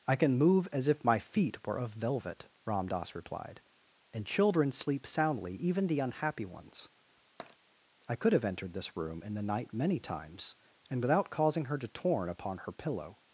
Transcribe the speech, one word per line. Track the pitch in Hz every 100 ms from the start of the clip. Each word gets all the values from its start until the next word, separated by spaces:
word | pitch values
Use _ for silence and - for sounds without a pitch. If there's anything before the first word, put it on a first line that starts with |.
| -
"I |
can | 131 147 127
move | 160 190 180
as | 139 135
if | 147
my | 123 113
feet | - 214 147 -
were | - 104
of | 120
velvet," | 107 113 135 90 82 - _
Ram | - 101 92
Dass | 92 82
replied; | 87 - - - - _ _ _ _ _
"and | 113
children | 104 - 208 170 143
sleep | - - 139
soundly | - - 156 127 90
even | 95 175 185 190
the | 143
unhappy | 127 - 156 -
ones. | 95 82 82 - - _ _ _ _ _ - _ _ _ _ _ -
I | 120
could | 220
have | 175
entered | 107 92 92
this | 92 - 87
room | 80 82
in | 104 104
the |
night | 104 104 -
many | 110 160 165
times, | - 78 78 90 - - _ _ _
and | 127
without | 123 170 190
causing | - 156 156 131
her | 147
to | 120
torn | - 180 135 87
upon | 87 98 95
her | -
pillow. | - 160 107 76 104 _